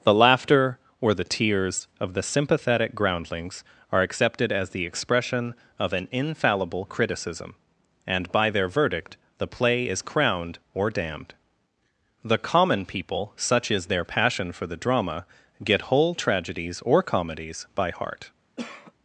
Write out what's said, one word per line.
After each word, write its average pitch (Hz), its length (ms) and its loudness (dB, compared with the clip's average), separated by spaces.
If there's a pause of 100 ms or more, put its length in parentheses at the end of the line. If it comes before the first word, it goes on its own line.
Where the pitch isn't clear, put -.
The 104 120 6
laughter 127 640 6 (220)
or 110 120 4
the 87 120 -2
tears 98 640 0 (120)
of 92 140 -4
the 95 100 -2
sympathetic 127 720 0
groundlings 87 680 -2 (280)
are 95 100 4
accepted 113 500 0
as 98 180 -2
the 90 160 -6
expression 120 680 -2 (240)
of - 140 -2
an 92 200 -4
infallible 104 760 -2
criticism, 87 720 -4 (520)
and 92 240 -2
by 110 180 4
their 98 200 0
verdict 95 480 -2 (220)
the 95 80 -2
play 120 400 0
is 95 140 -4
crowned 90 580 -2 (140)
or 98 160 0
damned. 82 440 -6 (920)
The 110 140 2
common 160 480 2
people, - 500 -6
such - 360 0
is 95 160 -2
their 90 180 0
passion 104 480 0
for - 140 -8
the 82 100 -8
drama, 92 480 -2 (380)
get 104 200 4
whole 165 320 2
tragedies 87 680 -2
or 156 180 4
comedies 80 720 -4
"by 90 160 0
heart." - 400 -10 (720)